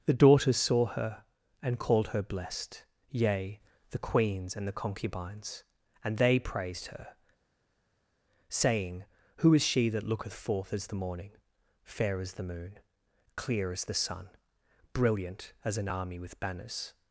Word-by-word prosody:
The - - +5
daughters 135 -2 +9
saw 120 0 +4
her, 110 0 -5 0.4
and 125 -3 -1
called 110 -3 +3
her 105 - -2
blessed; 90 -2 -7 0.3
Yea, 105 -4 0 0.3
the - - -4
queens 95 -5 0
and 100 -1 -5
the - - -2
concubines, 105 -1 -7 0.4
and 110 0 -2
they 125 +1 +6
praised 90 -6 -6
her, - - -15 1.3
saying, 95 -4 +1 0.3
Who 165 -2 +8
is 150 - +6
she 120 -3 +4
that 110 -1 -3
looketh 110 -1 -4
forth 95 0 -4
as 100 -1 -3
the 105 - -7
morning, 95 +2 -7 0.5
Fair 100 -5 -2
as 95 0 -7
the 100 - -8
moon, 90 +3 -10 0.6
Clear 100 -7 -2
as 90 - -3
the - - -6
sun, - - -1 0.6
Brilliant 105 -7 0
as 110 0 -1
an 100 -2 -3
army 90 -1 -5
with 90 0 -12
banners? 95 -3 -6
100 Hz, 145 wpm, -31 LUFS, 95-115 Hz, 1.3 s, daughters